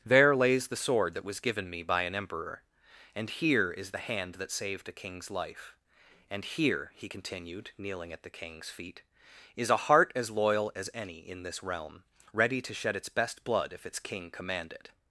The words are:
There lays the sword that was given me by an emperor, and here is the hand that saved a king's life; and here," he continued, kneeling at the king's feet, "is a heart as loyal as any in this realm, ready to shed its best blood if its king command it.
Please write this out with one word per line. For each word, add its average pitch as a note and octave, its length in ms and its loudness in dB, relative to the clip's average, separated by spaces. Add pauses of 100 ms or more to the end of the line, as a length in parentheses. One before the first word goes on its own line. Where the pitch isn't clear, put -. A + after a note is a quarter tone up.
There C#3 300 8
lays B2+ 340 4
the B2 60 -4
sword G#2 380 2
that F#2+ 120 -8
was G2 140 -8
given G#2+ 300 -2
me E2+ 140 -8
by F2 200 2
an F2+ 120 -4
emperor, E2+ 480 -6 (500)
and G#2+ 160 -4
here A2+ 420 4
is F#2+ 200 -8
the - 80 -6
hand F#2 360 -4
that F#2 140 -6
saved G2 400 -4
a - 80 -14
king's F2+ 320 -12
life; F2 460 -6 (520)
and G2+ 160 -6
here," G#2 520 0
he - 120 -12
continued, F#2 720 -10
kneeling F2+ 360 -8
at D#2 100 -14
the - 60 -14
king's E2 400 -14
feet, - 340 -14 (540)
"is A#2 120 -2
a A#2+ 220 4
heart E3 240 8
as A#2 160 -2
loyal G#2+ 420 4
as F#2+ 200 -8
any F#2 340 -10
in F2+ 160 -10
this F2 200 -8
realm, E2+ 420 -8 (300)
ready A#2+ 260 4
to A2+ 140 -10
shed G#2+ 200 -2
its - 140 -6
best - 340 -2
blood G2 300 2
if F2 140 -14
its - 120 -8
king F2 320 -8
command F2+ 400 -6
it. - 200 -16 (200)